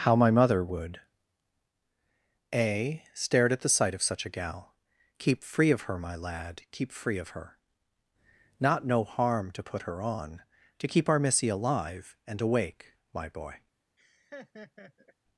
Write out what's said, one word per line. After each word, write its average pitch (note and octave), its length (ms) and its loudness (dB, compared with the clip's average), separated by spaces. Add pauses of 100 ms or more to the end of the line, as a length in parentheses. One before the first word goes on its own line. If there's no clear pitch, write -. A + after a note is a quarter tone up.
How A#2 140 6
my A#2 160 8
mother A2+ 320 6
would F2 360 -8 (1500)
'a A#2 520 0 (100)
stared B2 380 4
at B2+ 80 0
the - 160 2
sight G2 180 2
of F#2 80 -6
such - 240 -2
a F#2 60 -10
gal! F2+ 420 -8 (460)
Keep - 240 0
free D#3 260 2
of C3 120 2
her, F#2 180 -6
my E2+ 160 -6
lad, E2+ 560 -8
keep - 200 -6
free G#2 280 -4
of - 180 -10
her. E2 220 -16 (1000)
Not C#3+ 240 4
no B2 200 2
harm A2+ 480 -2
to - 180 -12
put - 140 -8
her F2 180 -8
on, F2+ 400 -6 (380)
to - 80 -4
keep D#3 200 2
our D#3 120 4
missy C3 300 2
alive G2 760 -4
and G#2+ 160 -8
awake, A2+ 540 -2 (180)
my D#2+ 160 -8
boy." D2+ 320 -12 (1800)